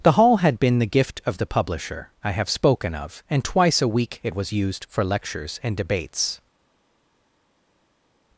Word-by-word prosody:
The 170 Hz, -, +8 dB
hall 230 Hz, +2 st, +7 dB
had 155 Hz, -, +2 dB
been 125 Hz, -2 st, +4 dB
the 115 Hz, -, +2 dB
gift 135 Hz, +5 st, +1 dB
of -, -, -2 dB
the -, -, -2 dB
publisher -, -, -4 dB
I -, -, -1 dB
have -, -, -3 dB
spoken 80 Hz, -, +2 dB
of, 75 Hz, +4 st, -11 dB
and 140 Hz, -4 st, +1 dB
twice 175 Hz, -6 st, +4 dB
a 120 Hz, -4 st, +1 dB
week 120 Hz, 0 st, -2 dB
it 115 Hz, -, -4 dB
was 100 Hz, +2 st, -5 dB
used 100 Hz, -3 st, -3 dB
for 110 Hz, -, -2 dB
lectures 95 Hz, -5 st, -5 dB
and 115 Hz, -6 st, -4 dB
debates. -, -, -2 dB
120 Hz, 170 wpm, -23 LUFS, 100-145 Hz, -, The